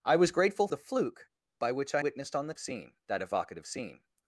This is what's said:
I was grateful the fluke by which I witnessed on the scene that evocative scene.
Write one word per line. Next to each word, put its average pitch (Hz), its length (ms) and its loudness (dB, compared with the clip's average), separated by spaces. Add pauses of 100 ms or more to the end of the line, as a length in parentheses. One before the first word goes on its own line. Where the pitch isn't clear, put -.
I 151 120 6
was 170 160 6
grateful 202 360 2
the 147 80 -2
fluke - 520 -4 (320)
by 120 120 0
which 139 220 -2
I 147 80 2
witnessed 139 360 -4
on 143 100 -2
the 156 120 -8
scene 113 360 -10 (140)
that 95 160 -2
evocative 92 420 -4
scene. 107 360 -10 (260)